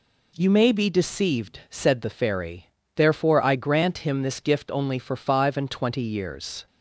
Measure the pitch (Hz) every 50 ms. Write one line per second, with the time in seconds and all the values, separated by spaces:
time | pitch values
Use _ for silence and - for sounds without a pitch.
0 | _ _ _ _ _ _ _ - 180 190 196 208 226 247 233 202 208 202 156 180
1 | 170 - - - 202 185 143 117 107 - - - - _ - - - 151 135 120
2 | - 110 - - 127 110 98 92 87 85 85 92 - _ _ _ _ _ _ -
3 | 156 156 151 - - 160 156 139 113 135 139 127 110 143 147 156 170 185 175 -
4 | - 151 139 139 131 135 - - _ 147 147 139 - - - 139 139 135 131 127
5 | - - 135 - - - 135 135 135 143 131 143 139 135 - - 135 120 117 135
6 | 120 110 107 101 95 85 69 69 - - - - - _ _ _